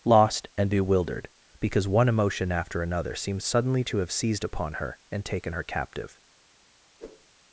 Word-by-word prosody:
Lost 110 -2 +6
and 100 -1 +3
bewildered 95 -3 +1 0.3
because 100 -1 +1
one 115 +6 +5
emotion 100 -5 +1
after 85 0 -2
another 85 0 -3
seemed 100 0 -4
suddenly 130 +1 +2
to 115 -3 -2
have 90 -3 -1
seized 110 -3 0
upon - - -5
her - - -6
and 100 0 -5
taken 95 -3 -4
her - - -4
captive. - - -7
100 Hz, 150 wpm, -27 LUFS, 95-110 Hz, 0.3 s, Lost